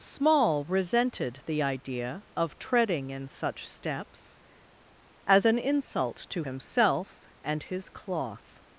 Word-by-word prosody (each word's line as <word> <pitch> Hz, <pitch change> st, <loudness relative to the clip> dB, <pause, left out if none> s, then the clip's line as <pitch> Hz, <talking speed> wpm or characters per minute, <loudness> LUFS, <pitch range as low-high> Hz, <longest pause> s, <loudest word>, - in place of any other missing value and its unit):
Small 275 Hz, -, +4 dB
resented 190 Hz, -, 0 dB
the 155 Hz, -1 st, -1 dB
idea 130 Hz, -, -3 dB
of 165 Hz, -2 st, -1 dB
treading 185 Hz, -, +1 dB
in 135 Hz, 0 st, -7 dB
such -, -, -5 dB
steps, -, -, -7 dB, 0.9 s
as 195 Hz, +1 st, +8 dB
an 225 Hz, +1 st, +5 dB
insult 265 Hz, -, -1 dB
to 170 Hz, -5 st, -3 dB
himself 135 Hz, -3 st, 0 dB, 0.2 s
and 150 Hz, 0 st, -2 dB
his 185 Hz, 0 st, -6 dB
cloth. 135 Hz, -, -7 dB
165 Hz, 115 wpm, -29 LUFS, 135-225 Hz, 0.9 s, as